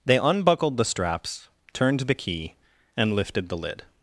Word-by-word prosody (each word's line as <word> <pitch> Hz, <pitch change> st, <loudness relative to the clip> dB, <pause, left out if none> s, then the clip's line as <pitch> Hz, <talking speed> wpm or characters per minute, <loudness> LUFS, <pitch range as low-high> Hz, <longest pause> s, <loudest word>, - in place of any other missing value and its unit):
They 130 Hz, -2 st, +7 dB
unbuckled 160 Hz, -1 st, +3 dB
the 115 Hz, -, +3 dB
straps, 85 Hz, -6 st, -3 dB, 0.2 s
turned 130 Hz, +1 st, +2 dB
the 135 Hz, +1 st, +1 dB
key, 85 Hz, -10 st, -6 dB, 0.4 s
and 110 Hz, -2 st, +2 dB
lifted 100 Hz, -2 st, -2 dB
the 90 Hz, -, -4 dB
lid. 85 Hz, -, -7 dB
115 Hz, 165 wpm, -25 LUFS, 95-135 Hz, 0.4 s, They